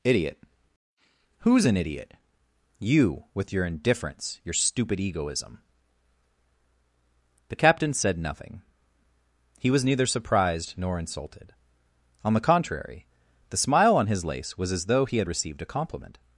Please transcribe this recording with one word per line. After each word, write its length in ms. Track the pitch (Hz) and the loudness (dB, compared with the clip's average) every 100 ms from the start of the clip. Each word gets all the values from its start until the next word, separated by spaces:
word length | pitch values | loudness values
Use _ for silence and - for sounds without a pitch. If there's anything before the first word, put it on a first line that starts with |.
"Idiot!" 380 | 123 113 73 - - _ _ _ _ _ _ _ _ _ | 4 2 0 -6 -20 _ _ _ _ _ _ _ _ _
"Who's 240 | 233 254 | 4 4
an 140 | 147 95 | 4 2
idiot?" 380 | 78 69 - - _ _ _ _ _ _ | -2 -8 -12 -20 _ _ _ _ _ _
"You, 460 | 104 151 107 69 - | 2 4 4 0 -8
with 180 | 101 98 | -6 -4
your 120 | 95 | -2
indifference, 760 | 90 80 117 123 78 - - - | -2 -2 -2 -2 -4 -10 -14 -12
your 120 | 87 | -6
stupid 440 | 82 - - 110 95 | -2 -2 -2 -2 -2
egoism." 640 | 98 82 73 69 - - _ _ _ _ _ _ _ _ _ _ _ _ _ _ _ _ _ _ _ | -4 -4 -6 -8 -10 -20 _ _ _ _ _ _ _ _ _ _ _ _ _ _ _ _ _ _ _
The 60 | |
captain 380 | - 156 165 160 | 4 4 4 -2
said 240 | 139 101 85 | 0 0 0
nothing. 460 | 80 - - 90 _ _ _ _ _ _ _ _ _ _ | -4 -6 -14 -18 _ _ _ _ _ _ _ _ _ _
He 100 | 127 | 2
was 160 | 139 | 2
neither 220 | 127 135 127 | 2 2 2
surprised 680 | 123 - 107 92 82 80 | 0 2 4 4 0 -6
nor 220 | - 92 90 | -6 -4 -4
insulted. 560 | 85 - 73 - - _ _ _ _ _ _ _ | -6 -10 -12 -16 -20 _ _ _ _ _ _ _
On 100 | 107 | 0
the 80 | 110 | 2
contrary, 640 | - 175 - 76 - 71 _ _ _ _ _ | 4 2 2 -8 -10 -16 _ _ _ _ _
the 60 | 101 | -4
smile 380 | - 151 220 | 2 4 6
on 120 | 180 107 | 4 2
his 180 | 101 | -2
lace 320 | 85 65 - - | -2 -6 -8 -6
was 140 | 90 | -4
as 160 | 92 95 | -2 0
though 180 | 127 | 0
he 120 | 135 117 | 2 -2
had 120 | 87 | -2
received 340 | 82 80 71 | -4 -6 -10
a 40 | |
compliment. 540 | 80 135 160 - - - _ | -8 -6 -6 -10 -14 -20 _